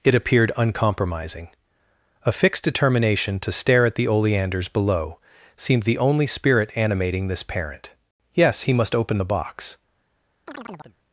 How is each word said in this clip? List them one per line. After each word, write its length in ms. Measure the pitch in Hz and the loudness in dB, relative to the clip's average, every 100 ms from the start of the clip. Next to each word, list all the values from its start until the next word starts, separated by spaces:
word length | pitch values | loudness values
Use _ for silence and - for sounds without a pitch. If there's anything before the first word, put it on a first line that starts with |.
It 120 | 135 | 4
appeared 360 | 123 - 123 113 - | 2 2 2 2 2
uncompromising. 920 | 117 - 110 95 92 82 80 - 85 _ _ _ _ _ _ _ | -2 2 0 0 -4 -4 -8 -8 -12 _ _ _ _ _ _ _
A 60 | - | -4
fixed 320 | - 190 - | 2 0 2
determination 760 | 165 - 139 123 113 101 - 98 | -2 0 2 2 2 0 -2 -4
to 120 | - | -2
stare 340 | - - 123 | 0 2 4
at 100 | 120 | 2
the 120 | - 120 | 0 0
oleanders 600 | 107 107 104 95 92 90 | 2 2 0 -2 -4 -2
below 520 | 107 101 90 80 - _ - - | -2 0 0 -4 -12 _ -20 -20
seemed 280 | - - 127 | -4 0 2
the 160 | 107 - | 2 0
only 260 | 131 151 | 2 2
spirit 460 | 147 - 143 120 107 | 0 0 2 2 0
animating 520 | 117 110 98 92 92 95 | -2 -2 0 -2 -2 -2
this 160 | 90 | -4
parent. 500 | - 92 76 69 - _ _ _ _ | -4 -6 -8 -12 -20 _ _ _ _
Yes 280 | - 165 - | 2 2 2
he 120 | - | 2
must 220 | 123 110 | 2 2
open 240 | 117 110 104 | -2 -2 -2
the 80 | |
box. 520 | 92 98 - - - - _ _ _ _ _ _ - 277 233 170 120 _ _ | -2 -4 -4 -8 -8 -8 _ _ _ _ _ _ -18 -16 -16 -18 -20 _ _